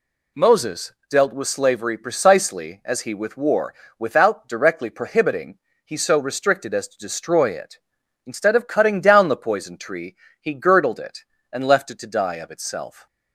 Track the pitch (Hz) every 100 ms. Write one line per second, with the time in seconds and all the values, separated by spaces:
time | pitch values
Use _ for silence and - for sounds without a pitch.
0 | _ _ _ - 196 214 117 85 - _
1 | _ 139 139 131 131 - 135 120 117 110
2 | 127 - 185 190 - 92 78 95 - 120
3 | 120 101 107 - 147 107 76 _ - _
4 | 113 156 190 220 _ 117 151 - 117 -
5 | 117 226 170 95 73 - _ _ _ 151
6 | - 151 135 - 202 185 113 101 - _
7 | 101 - - 170 123 82 - - _ _
8 | _ _ - - 202 226 233 208 214 202
9 | 190 208 180 120 117 101 90 87 - 90
10 | 87 _ _ _ 156 139 175 190 139 104
11 | - - _ _ _ 127 131 135 - -
12 | 110 107 92 85 80 - - 87 67 _
13 | _ _ _